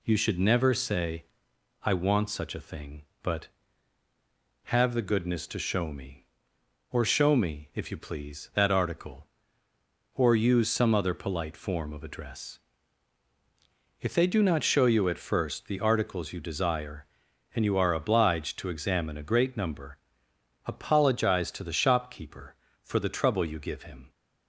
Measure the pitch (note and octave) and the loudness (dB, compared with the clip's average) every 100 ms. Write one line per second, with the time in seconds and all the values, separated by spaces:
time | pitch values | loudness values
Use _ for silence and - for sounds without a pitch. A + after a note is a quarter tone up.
0 | - G#2+ - F2 G2 A#2+ C3 B2 - F#2 | 2 2 2 2 4 4 2 0 -2 -2
1 | E2+ E2 _ _ _ _ _ _ - F#2 | -2 -6 _ _ _ _ _ _ -2 0
2 | F#2 G#2 G#2+ - E2 D#2 - D#2+ D2 D2 | 2 2 0 -4 -6 -8 -10 -10 -10 -14
3 | _ _ - D#2+ - _ _ _ _ _ | _ _ -4 -4 -6 _ _ _ _ _
4 | _ _ _ _ _ _ - A#2+ B2 A#2 | _ _ _ _ _ _ -2 2 2 0
5 | G2 G2+ F2 E2+ - F#2+ - F#2+ E2 C#2+ | 0 -2 0 -4 -6 -8 -4 -2 -4 -6
6 | C2 C#2 _ _ _ _ _ _ _ B2 | -12 -18 _ _ _ _ _ _ _ -2
7 | A2 - D3 C#3+ F2+ D2 D2 - - F2+ | 0 2 4 4 2 -4 -10 -10 -8 -10
8 | - D#2 D2 D2 - - G2+ G2 E2+ E2 | -8 -8 -8 -12 -6 0 2 2 0 -4
9 | D2+ C2+ - _ _ _ _ _ _ _ | -12 -14 -20 _ _ _ _ _ _ _
10 | _ - B2 A2+ A#2 A#2+ A2+ - A#2 A2 | _ 2 4 6 4 4 2 2 4 4
11 | F2+ F2 - F2+ D#2+ - - F2 D2+ D2+ | 2 -2 -4 -4 -6 -8 -4 -2 -4 -8
12 | D2+ - D2+ - - - _ _ _ _ | -10 -12 -12 -14 -16 -18 _ _ _ _
13 | _ _ _ _ _ _ _ _ _ _ | _ _ _ _ _ _ _ _ _ _
14 | A#2+ - F3+ G#3+ G3 D#3+ - C#3+ B2+ A2+ | -2 2 2 4 4 2 2 4 6 4
15 | F#2 E2 - F#2+ D#2 - - G2 G#2+ A2 | 2 -2 -2 0 0 -6 -8 -2 2 2
16 | G#2 F#2 E2 F2+ E2 D2+ F2+ D#2+ D2+ D2+ | 0 -6 -6 -8 -8 -2 0 0 -6 -12
17 | - _ _ _ _ A#2+ G#2 F#2+ F2+ D#2+ | -16 _ _ _ _ -2 2 2 2 2
18 | D2+ A2+ G#2 E2+ D#2+ - F#2 D#2+ - F2+ | 2 4 4 2 -4 -8 -6 -4 0 0
19 | D#2 D2 D2 A#2 C3 A2+ F2+ D2 C#2 - | -2 -8 0 0 0 -2 -4 -6 -12 -18
20 | _ _ _ _ _ _ - - - D3+ | _ _ _ _ _ _ -10 -10 2 4
21 | C#3+ A#2 G#2+ F#2 E2+ - E2+ E2+ C#3 B2 | 4 2 2 2 0 -6 -6 0 2 2
22 | - - D2 C#2 C2 _ _ _ - A2+ | 0 -14 -14 -14 -18 _ _ _ -4 -2
23 | F#2+ - C3+ G2 E2+ D#2 D#2 C#2+ D2+ C2+ | -2 0 0 2 -2 -4 -8 -8 -12 -16
24 | C2 _ _ _ | -20 _ _ _